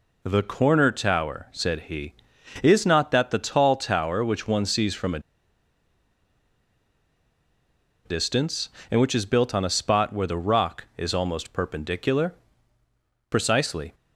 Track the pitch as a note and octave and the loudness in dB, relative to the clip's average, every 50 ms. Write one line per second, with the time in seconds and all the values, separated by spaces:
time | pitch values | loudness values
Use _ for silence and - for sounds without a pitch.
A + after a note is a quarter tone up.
0 | _ _ _ _ _ F#2+ F#2+ G2+ G2+ - - - B2+ C#3+ D#3+ D#3 C#3+ B2+ - - | _ _ _ _ _ 0 0 0 0 0 -2 2 2 4 6 4 4 2 2 0
1 | - G#2 F#2 E2 D#2+ D2+ C#2 - - - - - - F2+ E2 D2+ - - E2 D2 | 0 0 0 0 -2 -4 -8 -12 -14 -16 -12 -4 -4 -2 -2 -4 -6 -10 -8 -8
2 | C#2+ - _ _ _ _ _ _ _ - - - - D3+ G3 A3 - F3+ E3 D3+ | -8 -10 _ _ _ _ _ _ _ -18 -12 0 4 4 4 4 4 2 2 2
3 | C#3+ - - B2+ B2 - - G#2+ - - - D3 C#3 C3+ C3+ C3+ - - G#2 E2+ | 2 2 2 0 2 0 -4 -4 -4 0 2 4 4 4 2 0 -2 -2 0 0
4 | D#2+ D#2+ F2 G#2 A#2+ A#2 G#2+ G2+ - - G#2+ G#2 G2+ F#2+ - - A2 G2+ G2 - | 0 -2 -2 -2 -2 -2 -4 -4 -2 -2 0 0 0 -2 -2 -2 -2 -2 -2 -4
5 | - F#2 E2+ D2+ - _ _ _ _ _ _ _ _ _ _ _ _ _ _ _ | -4 -4 -4 -6 -8 _ _ _ _ _ _ _ _ _ _ _ _ _ _ _
6 | _ _ _ _ _ _ _ _ _ _ _ _ _ _ _ _ _ _ _ _ | _ _ _ _ _ _ _ _ _ _ _ _ _ _ _ _ _ _ _ _
7 | _ _ _ _ _ _ _ _ _ _ _ _ _ _ _ _ _ _ _ _ | _ _ _ _ _ _ _ _ _ _ _ _ _ _ _ _ _ _ _ _
8 | _ _ E2+ E2 - - - B2 D3 D#3+ - - - - _ - - - A2+ A2+ | _ _ -4 -4 -2 -2 0 -2 -2 -2 -4 -8 -10 -10 _ -20 -8 -2 2 2
9 | C3 C3+ - A#2+ G2 G2+ B2+ A#2+ B2 B2 - G2+ F#2+ F2+ - - - - G#2+ G#2 | 2 2 0 -4 -2 0 2 2 2 2 0 -2 -2 -2 -2 -4 0 2 2 2
10 | G#2+ - G#2 G2+ F#2+ E2+ F2 E2+ E2+ G2 A2+ A2+ F#2+ E2 - - - _ _ - | 2 0 -2 -4 -4 -2 -2 -4 0 2 2 2 2 0 -4 -14 -20 _ _ -6
11 | F2 E2+ - F2+ F2+ F2+ E2 E2 - - - - F2+ - - D#2 D#2 - A2 - | -6 -2 -2 0 0 -2 -2 -6 -8 -6 -4 -4 -4 -4 -4 -8 -6 -6 -6 -2
12 | - C3+ C3 C#3 D#3+ F3+ F3 _ _ _ _ _ _ _ _ _ _ _ _ _ | 0 0 0 0 -2 -2 -6 _ _ _ _ _ _ _ _ _ _ _ _ _
13 | _ _ _ _ _ _ - F#2+ - - A2 C3 D3+ - - E2 D2 E2+ _ _ | _ _ _ _ _ _ -2 0 2 2 2 2 2 -2 -6 -8 -8 -10 _ _
14 | _ _ _ | _ _ _